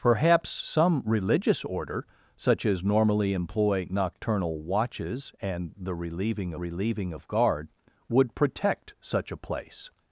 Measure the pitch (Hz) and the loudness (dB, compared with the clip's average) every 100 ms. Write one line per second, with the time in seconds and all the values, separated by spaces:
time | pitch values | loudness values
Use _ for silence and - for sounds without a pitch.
0 | 123 107 160 170 - - - 156 175 156 | 4 4 4 4 2 -10 -2 2 4 2
1 | 107 110 95 143 226 185 - 90 76 101 | 2 0 2 2 2 0 -2 -6 -4 -6
2 | - _ _ _ - 117 110 92 98 104 | -8 _ _ _ 0 2 2 2 2 4
3 | 107 104 101 95 87 110 104 95 90 95 | 4 4 2 0 -2 0 2 2 0 -2
4 | 92 _ - 104 85 78 78 98 117 - | -2 _ -2 0 0 -4 -2 0 0 -4
5 | 85 123 - _ 98 90 87 - 92 85 | -6 -6 -10 _ -6 -4 -6 -6 -6 -4
6 | 85 85 107 104 90 80 87 85 110 104 | -4 -2 -2 -2 -4 -4 -6 -4 -2 -2
7 | 92 76 - 107 117 76 78 _ _ _ | -4 -6 -4 0 0 0 -6 _ _ _
8 | _ 120 135 - 143 - 202 - - _ | _ 2 2 0 -2 0 -2 -2 -12 _
9 | - 104 - 80 - 71 57 - - _ | -4 -4 -4 -10 -6 -8 -8 -18 -20 _
10 | _ | _